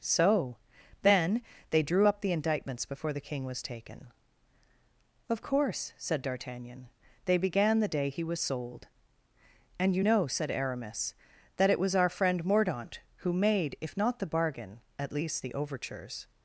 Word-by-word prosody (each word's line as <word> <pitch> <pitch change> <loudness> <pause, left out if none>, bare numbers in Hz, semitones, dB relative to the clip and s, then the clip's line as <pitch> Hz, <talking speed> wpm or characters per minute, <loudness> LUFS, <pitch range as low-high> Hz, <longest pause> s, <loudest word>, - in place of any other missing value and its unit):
"So, 170 - +3 0.5
then, 200 +3 +5 0.3
they 160 0 +4
drew 185 +7 +4
up 205 0 +4
the 195 - 0
indictments 150 -6 -1
before 140 +3 -4
the 145 -1 -5
king 145 -1 -6
was 130 -1 -5
taken?" 120 +1 -11 1.1
"Of 230 -1 -1
course," 280 0 0
said 155 -5 -2
D'Artagnan; 125 -1 -7 0.4
"they 180 -1 +4
began 200 +5 +3
the 210 - +1
day 140 -2 0
he 155 +5 -5
was 165 0 -3
sold." 125 -5 -4 0.9
"And 185 0 +2
you 190 - +2
know," 210 -5 +4
said 150 +3 -1
Aramis, 125 -5 -3 0.4
"that 195 +1 +5
it 200 - +4
was 195 +1 +1
our 180 -1 +5
friend 180 -1 +1
Mordaunt 185 - +1 0.2
who 180 - -1
made, 190 -5 +2
if 160 - -8
not 240 +5 0
the - - -2
bargain, 135 -10 -3 0.2
at 140 0 -5
least 150 +1 -2
the 130 - -7
overtures." 140 -2 -7
165 Hz, 160 wpm, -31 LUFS, 135-195 Hz, 1.1 s, then